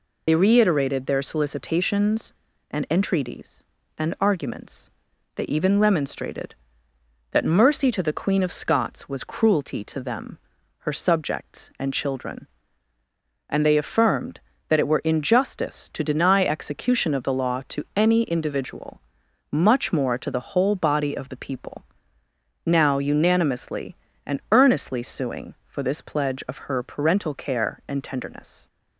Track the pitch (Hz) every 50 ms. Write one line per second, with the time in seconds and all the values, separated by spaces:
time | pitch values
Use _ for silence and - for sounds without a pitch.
0 | _ _ _ _ _ - 160 160 185 214 233 247 220 190 156 139 139 131 135 135
1 | 131 - 139 135 139 - - 156 151 143 - 139 - - 165 165 180 - 202 202
2 | 202 208 220 220 - - _ _ _ _ _ _ _ _ - 151 151 _ 165 185
3 | 202 - - 156 131 - - - - - - - _ _ _ _ _ _ _ -
4 | 156 160 - _ - 208 196 170 - 123 - - - - - - - _ _ _
5 | _ _ _ _ _ _ _ - - - 143 151 170 190 202 202 208 214 196 156
6 | 143 - - - - - - - - - - _ _ _ _ _ _ _ _ _
7 | _ _ _ _ _ _ - 143 - 160 160 185 226 285 294 - - 262 233 -
8 | 160 156 151 - - 196 196 190 185 175 - - - - 156 131 117 - - -
9 | - - 139 131 - - - - - 220 196 147 143 - - 113 104 - - 135
10 | 127 131 113 98 - - 160 _ _ _ _ _ _ _ _ _ _ 151 143 -
11 | - - 170 160 147 - 80 - - _ - - - - _ _ 139 139 135 -
12 | - 143 135 127 - 95 64 - - _ _ _ _ _ _ _ _ _ _ _
13 | _ _ _ _ _ _ _ _ _ _ - 147 147 151 151 147 131 - - -
14 | 226 208 151 120 - - - - _ _ _ _ _ _ 160 147 127 143 151 -
15 | - 160 160 156 147 - 226 247 269 - - - 98 - - - - - - -
16 | 147 160 147 151 170 185 196 196 190 - 156 - - - 151 - - - 247 -
17 | - 165 143 131 123 139 131 131 131 127 123 131 135 _ - - - _ _ 196
18 | 220 226 226 226 226 - 170 170 151 151 139 139 131 - - - - - - -
19 | _ _ _ _ _ _ _ _ _ _ - 151 170 208 247 269 - - - 151
20 | 135 127 120 127 - 143 123 123 - - - 180 190 202 208 185 - 151 143 151
21 | 147 143 - - 135 - 131 - - - 135 - - - - - - _ _ _
22 | _ _ _ _ _ _ _ _ _ _ _ _ _ 170 170 165 156 147 139 139
23 | 143 143 147 147 160 180 180 180 170 143 123 123 - - 110 104 - - - _
24 | _ _ _ _ _ - 143 - _ _ 208 240 277 269 185 - - - 131 120
25 | 120 - - - 131 117 73 73 60 - - _ _ _ - - 135 127 143 -
26 | - - - 151 139 135 131 131 - - 143 - - - 139 123 127 - - -
27 | 143 156 185 202 - 156 139 - - - 131 120 110 104 - - _ - 139 139
28 | - - - 127 - - - - - - - - - _ _ _ _ _ _